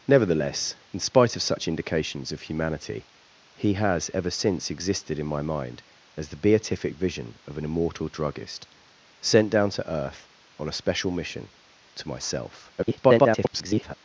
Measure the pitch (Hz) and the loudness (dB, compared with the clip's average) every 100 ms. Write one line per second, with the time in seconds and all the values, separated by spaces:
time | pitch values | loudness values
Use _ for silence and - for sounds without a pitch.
0 | - 139 101 80 71 - - - - 95 | 6 6 6 2 0 -2 -8 -10 -12 -8
1 | - 131 123 - - 73 - 80 - 82 | 4 6 4 2 -4 -2 -2 -4 -2 -2
2 | 78 71 65 78 - 78 80 78 - 55 | -2 -8 -8 -10 -6 -4 -2 -4 -6 -10
3 | - _ _ _ _ - 107 98 107 85 | -12 _ _ _ _ -2 0 2 2 0
4 | - 92 87 - 113 87 - 76 87 98 | 0 -2 -2 0 0 0 -4 -4 -2 -4
5 | - 76 76 76 73 78 62 60 - - | -4 -6 -4 -4 -2 -4 -6 -12 -20 -20
6 | _ - 76 73 104 107 - 92 69 71 | _ -12 -12 0 4 4 2 -4 -4 -2
7 | 90 80 58 57 - 71 76 82 82 - | -4 -4 -12 -14 -12 -8 -4 0 -2 -2
8 | 78 - 76 67 - - - _ _ _ | -8 -4 -4 -4 -12 -14 -18 _ _ _
9 | _ _ - 113 107 107 101 - - 80 | _ _ 4 4 4 2 2 -2 -4 -4
10 | 69 - - _ _ - 76 - - 87 | -4 -10 -20 _ _ -10 -8 -4 -4 -2
11 | 98 87 78 - - - _ _ _ - | -2 -4 -6 -10 -14 -20 _ _ _ -12
12 | - 64 - 73 57 - - - - - | -10 -8 -6 -6 -8 -14 -14 -6 -4 4
13 | 131 120 117 110 98 - 87 107 - - | 6 8 8 6 0 -2 0 -2 -2 -14